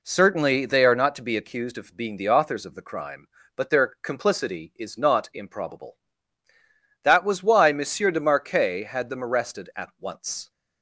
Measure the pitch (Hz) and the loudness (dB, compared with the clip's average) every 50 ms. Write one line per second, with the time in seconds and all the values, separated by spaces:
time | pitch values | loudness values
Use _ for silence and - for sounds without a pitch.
0 | _ - - - 185 196 190 165 147 139 131 135 135 113 135 131 127 127 120 123 | _ -4 2 4 4 4 4 2 0 2 2 0 0 0 2 6 6 6 6 4
1 | 131 143 - - 120 123 113 107 107 - - 120 120 123 120 113 95 - _ 90 | 2 0 0 -4 -6 -4 -4 -4 -6 -6 -8 -8 -8 -8 -8 -12 -14 -14 _ -8
2 | 117 110 104 95 95 101 117 143 156 - 127 101 - 90 - - - - - 80 | -8 -8 -6 -4 0 2 2 2 2 0 -6 -8 -8 -12 -16 -16 -16 -12 -12 -10
3 | 73 71 71 69 71 _ _ _ _ _ _ - 135 - 156 143 131 123 - _ | -10 -10 -14 -16 -20 _ _ _ _ _ _ -8 -2 0 2 2 2 0 -2 _
4 | - - 143 135 - 202 196 - - 107 95 82 80 82 _ - 113 104 - 110 | -10 -10 -10 -2 0 0 0 0 -4 -6 -6 -8 -10 -16 _ -14 -14 -12 -6 0
5 | 135 147 127 110 - - _ - 101 92 - 107 90 80 - - - 60 _ _ | 2 2 2 2 0 -6 _ -16 -16 -12 -10 -8 -8 -8 -10 -16 -18 -20 _ _
6 | _ _ _ _ _ _ _ _ _ _ _ _ _ _ _ _ _ _ _ _ | _ _ _ _ _ _ _ _ _ _ _ _ _ _ _ _ _ _ _ _
7 | _ 143 160 180 175 202 196 185 185 208 226 208 170 151 143 143 143 - - - | _ 4 4 4 4 0 -4 0 2 4 6 6 6 6 4 0 -6 -6 -4 0
8 | 208 196 165 156 147 151 143 139 - - - 170 123 95 90 95 107 107 127 127 | 0 0 0 2 2 2 2 2 0 0 0 0 2 2 -2 -6 -8 -6 -8 -8
9 | 123 117 131 127 127 120 127 120 117 - - 104 92 - _ - 90 - _ _ | -6 -6 -8 -10 -6 -2 -2 -2 -2 -4 -12 -16 -16 -14 _ -14 -14 -14 _ _
10 | - 95 85 _ - - - - - _ _ _ _ _ _ _ | -12 -12 -12 _ -12 -12 -12 -12 -14 _ _ _ _ _ _ _